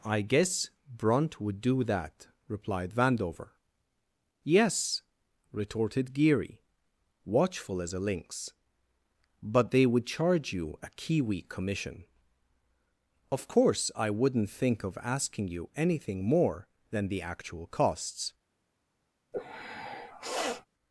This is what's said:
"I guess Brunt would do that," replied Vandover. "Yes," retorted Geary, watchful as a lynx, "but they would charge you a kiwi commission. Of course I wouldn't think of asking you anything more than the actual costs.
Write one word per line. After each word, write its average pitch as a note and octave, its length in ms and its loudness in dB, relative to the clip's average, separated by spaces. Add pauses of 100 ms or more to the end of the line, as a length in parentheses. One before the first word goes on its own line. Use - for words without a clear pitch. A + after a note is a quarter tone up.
"I G#2+ 200 0
guess C#3+ 480 2 (160)
Brunt B2+ 520 2
would G#2 220 -2
do B2+ 220 2
that," F#2+ 440 -2 (200)
replied F#2 440 -4
Vandover. A2+ 600 2 (920)
"Yes," F#3 600 2 (480)
retorted A2 640 0
Geary, C#3+ 500 2 (600)
watchful G#2 600 0
as F2 100 -6
a F#2 60 -2
lynx, F#2+ 500 -4 (920)
"but G#2+ 300 2
they C3 140 6
would A#2+ 200 4
charge E3 480 0
you D#2+ 300 -6
a - 80 -16
kiwi A2+ 500 0
commission. - 640 -6 (1300)
Of - 160 -4
course A3+ 480 4
I A2 160 0
wouldn't A2+ 400 2
think B2 320 0
of F#2+ 140 -6
asking A#2+ 500 -4
you E2+ 280 -8
anything C#3+ 480 -2
more B2 440 2 (240)
than G2+ 160 -2
the F#2 160 -4
actual E2+ 420 -10
costs. - 680 -2 (2500)